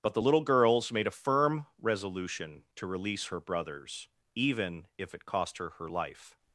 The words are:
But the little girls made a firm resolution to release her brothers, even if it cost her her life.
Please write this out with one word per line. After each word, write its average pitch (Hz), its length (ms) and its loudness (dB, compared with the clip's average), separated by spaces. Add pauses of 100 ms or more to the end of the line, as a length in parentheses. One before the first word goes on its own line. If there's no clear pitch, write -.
But 110 120 0
the 110 60 2
little 143 240 6
girls 120 500 6
made 107 140 0
a 104 40 0
firm 147 560 0 (140)
resolution 92 800 -4 (140)
to 101 100 -8
release 95 400 -4
her 87 140 -6
brothers, 80 640 -6 (280)
even 107 520 -2 (100)
if 95 180 -10
it 87 100 -16
cost - 320 -2
her 85 140 -8
her 82 180 -10
life. 80 480 -6 (180)